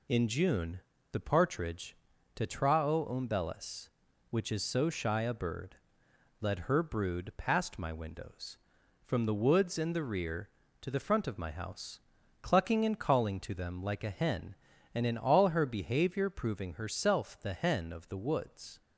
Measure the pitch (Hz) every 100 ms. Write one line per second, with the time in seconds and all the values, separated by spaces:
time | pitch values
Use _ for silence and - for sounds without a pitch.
0 | - 120 117 123 180 110 82 90 _ _
1 | _ - - 151 175 - 85 85 - -
2 | _ _ _ - 110 - 139 156 147 160
3 | 143 127 123 104 85 - - - - _
4 | _ _ _ 117 - 107 - 127 160 -
5 | 113 110 117 117 87 85 90 - _ _
6 | _ _ _ _ 104 95 87 143 160 110
7 | 95 87 90 - - 151 - - 82 80
8 | 80 82 - - - - _ _ _ _
9 | _ 123 110 104 123 180 180 165 160 170
10 | 135 98 85 82 95 _ _ _ - 131
11 | - 220 - 98 80 76 87 - - -
12 | _ _ _ _ - 185 - 220 220 214
13 | - 131 107 95 - 85 87 90 98 104
14 | 110 92 160 98 90 - _ - _ 117
15 | 120 117 127 160 196 160 143 110 85 127
16 | 180 196 196 - 117 104 92 85 110 -
17 | 208 180 101 - 101 95 175 127 82 82
18 | - 95 117 151 - - - - _